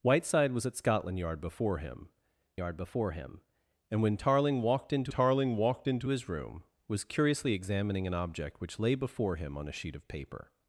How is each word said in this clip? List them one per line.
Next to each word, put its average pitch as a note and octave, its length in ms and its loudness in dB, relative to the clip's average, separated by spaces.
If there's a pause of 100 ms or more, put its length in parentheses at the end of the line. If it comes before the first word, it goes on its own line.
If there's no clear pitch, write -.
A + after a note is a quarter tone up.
Whiteside D3 500 4
was A#2+ 140 0
at B2+ 100 -2
Scotland F#2 440 2
Yard E2 200 -2
before F2+ 380 0
him C#2+ 320 -8 (480)
Yard F2 180 -4
before F#2 360 -2
him, D2+ 300 -10 (500)
and A2 100 2
when G#2+ 160 4
Tarling C#3 460 2
walked B2+ 280 0
into C3 220 -2
Tarling C3 500 2
walked A#2+ 300 0
into B2+ 240 0
his C3 200 -2
room C#2+ 340 -6 (260)
was G#2 160 -2
curiously D3 480 2
examining G2 540 -2
an F2+ 80 -2
object E2+ 460 -4
which - 180 -8
lay A#2+ 160 2
before A#2+ 420 -2
him C#2+ 220 -6
on D2 100 -6
a C#2+ 40 -8
sheet E2 220 -8
of F2 140 -16
paper. C2 420 -10 (180)